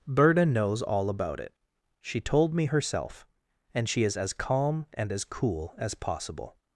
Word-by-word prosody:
Berta 155 +6 +7
knows 110 -6 +2
all 100 -6 0
about 100 -1 -4
it; - - -10 0.5
she - - -4
told 155 +3 +3
me 165 -2 +2
herself, 150 -1 -2 0.5
and 115 -1 -1
she 115 - +2
is 105 -1 +1
as 95 +1 -2
calm 145 +8 0
and 105 -2 -4
as 100 0 -2
cool 80 -3 -4
as - - -3
possible. - - -7
120 Hz, 170 wpm, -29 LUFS, 100-150 Hz, 0.5 s, Berta